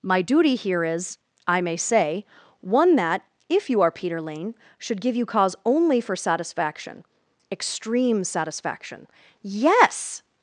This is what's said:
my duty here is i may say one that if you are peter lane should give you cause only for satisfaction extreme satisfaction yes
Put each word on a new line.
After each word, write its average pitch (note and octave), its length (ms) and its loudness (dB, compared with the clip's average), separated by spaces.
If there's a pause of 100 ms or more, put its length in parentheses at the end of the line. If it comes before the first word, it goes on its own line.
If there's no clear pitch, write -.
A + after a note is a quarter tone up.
my F#3 180 2
duty C4+ 360 4
here F3+ 300 -2
is E3 340 -6 (280)
i F3+ 140 2
may E3+ 160 -2
say F#3 480 0 (360)
one C#4+ 360 4
that F3 260 0 (260)
if F4 220 -2
you A3 100 2
are E3 100 6
peter E3+ 300 -8
lane D#3+ 340 -8 (240)
should G3+ 220 -6
give A#3 160 -2
you A#3+ 80 0
cause F#3+ 400 2
only C#4+ 360 2
for G3 140 -6
satisfaction - 920 -4 (460)
extreme A3+ 720 -2
satisfaction - 840 -8 (360)
yes B3+ 800 2 (200)